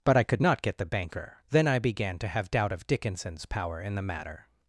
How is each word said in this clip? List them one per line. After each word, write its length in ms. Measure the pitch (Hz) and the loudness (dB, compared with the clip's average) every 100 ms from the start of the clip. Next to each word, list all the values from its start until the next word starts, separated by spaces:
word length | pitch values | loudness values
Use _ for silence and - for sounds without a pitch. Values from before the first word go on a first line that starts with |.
But 140 | - 127 | 6 4
I 60 | |
could 200 | 110 110 | 4 4
not 200 | 175 147 | 4 2
get 160 | 107 - | -2 -4
the 80 | 87 | -4
banker. 520 | 104 85 - - - _ | -4 -4 -8 -12 -16 _
Then 180 | 151 156 | 2 4
I 120 | 127 | 2
began 380 | 120 104 101 90 | 0 0 -4 -4
to 80 | 104 | -4
have 240 | 110 92 | -4 0
doubt 200 | 120 104 | 0 0
of 160 | 90 - | -2 -2
Dickinson's 580 | - 113 92 - 82 - | -2 -2 -6 -8 -10 -8
power 360 | 107 87 82 | -4 -4 -6
in 140 | 98 101 | -4 -4
the 60 | |
matter. 480 | 98 80 78 78 - _ | -4 -6 -8 -14 -20 _